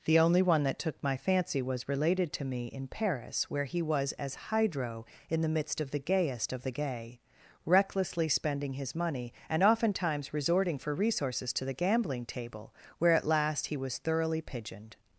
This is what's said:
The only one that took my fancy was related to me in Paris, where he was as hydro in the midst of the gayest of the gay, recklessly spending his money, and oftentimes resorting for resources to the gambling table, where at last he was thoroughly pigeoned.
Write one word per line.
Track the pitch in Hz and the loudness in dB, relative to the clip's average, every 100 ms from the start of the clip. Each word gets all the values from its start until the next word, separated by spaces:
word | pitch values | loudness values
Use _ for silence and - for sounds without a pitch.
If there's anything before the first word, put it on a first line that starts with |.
The | - 160 | 6 6
only | 165 175 | 6 6
one | 180 156 | 6 4
that | 139 - | 2 0
took | 160 - | -4 -2
my | 139 | -4
fancy | 131 - 185 175 143 | -2 0 0 0 -2
was | 127 127 - | -2 -4 -2
related | 139 156 185 165 | 0 2 2 -2
to | - | -2
me | 135 123 120 | -4 -4 -6
in | 127 135 | -8 -8
Paris, | - 214 131 117 - - | -4 -2 -2 -4 -6 -4
where | 143 | -4
he | 139 170 | -2 -2
was | 156 147 139 | 0 0 0
as | - 135 - - | -4 -6 -8 -2
hydro | 220 220 143 123 113 - - - | 0 2 0 -4 -6 -12 -20 -4
in | 160 | 0
the | 160 | 2
midst | 160 151 - | 0 -2 -4
of | 139 | -2
the | 147 | -4
gayest | - 190 160 120 - | 0 2 2 -2 -4
of | 127 | -4
the | 131 | -4
gay, | 123 147 120 117 120 _ _ - _ | -2 -4 -4 -10 -16 _ _ -20 _
recklessly | - 185 196 196 185 - 160 | 4 4 4 -2 -2 0 0
spending | - 151 143 139 | 0 0 -2 -4
his | 131 135 | -4 -6
money, | 165 175 135 120 - - | -2 -2 -2 -6 -12 -4
and | 160 | 4
oftentimes | 196 226 220 190 175 147 139 | 4 6 2 0 -2 -2 -2
resorting | 151 139 180 185 143 | -2 2 2 2 -2
for | - | -4
resources | 147 220 - 135 123 120 | 0 0 0 -2 -2 -4
to | - 135 | -4 -4
the | |
gambling | 131 180 233 190 127 | -2 2 2 2 -4
table, | 120 127 120 107 110 - - - | -4 -6 -8 -10 -14 -18 -20 0
where | 170 | 4
at | 165 - | 4 4
last | 156 151 151 - | 2 2 -2 -4
he | 147 | -4
was | 131 - | -4 -4
thoroughly | - 160 160 160 | -2 0 0 -2
pigeoned. | - 120 110 104 107 - _ | -4 -8 -8 -12 -14 -18 _